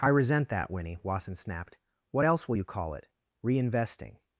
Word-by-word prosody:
"I 135 - +8
resent 140 0 +6
that, 95 -6 -2
Winnie," 85 -2 -6
Wasson 95 -1 -3
snapped. 85 -2 -6 0.3
"What 140 +3 +4
else 165 0 +4
will 120 - +1
you 100 -4 0
call 85 -7 -5
it? - - -14 0.3
Reinvesting?" 120 -2 0
110 Hz, 180 wpm, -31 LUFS, 90-135 Hz, 0.3 s, I